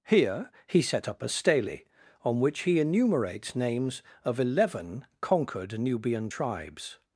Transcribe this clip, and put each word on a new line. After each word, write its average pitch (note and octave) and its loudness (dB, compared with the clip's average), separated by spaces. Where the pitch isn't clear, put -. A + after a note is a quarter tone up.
Here D3 4
he F3 4
set - -2
up G#2 -8
a B2 -4
stele, G#2+ 2
on A#2+ 2
which C#3+ 0
he F3 2
enumerates D3+ 0
names B2 -2
of B2 -2
eleven B2 -2
conquered A2 -2
Nubian A#2 -2
tribes. F2+ -8